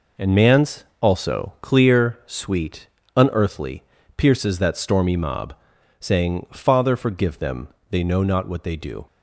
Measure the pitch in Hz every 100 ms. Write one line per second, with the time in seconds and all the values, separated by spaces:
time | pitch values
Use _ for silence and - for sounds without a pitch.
0 | _ - 95 98 113 135 147 - _ _
1 | 110 92 - 55 - _ - 135 131 123
2 | 120 113 _ - - 92 78 - - _
3 | _ - 135 110 101 - 69 67 _ _
4 | _ - 147 123 104 90 90 - - 98
5 | 90 87 78 60 53 - _ _ _ _
6 | - 92 87 87 - - - 127 127 123
7 | 120 92 92 - 71 64 - _ _ 90
8 | 87 90 98 92 90 85 90 78 73 52
9 | - _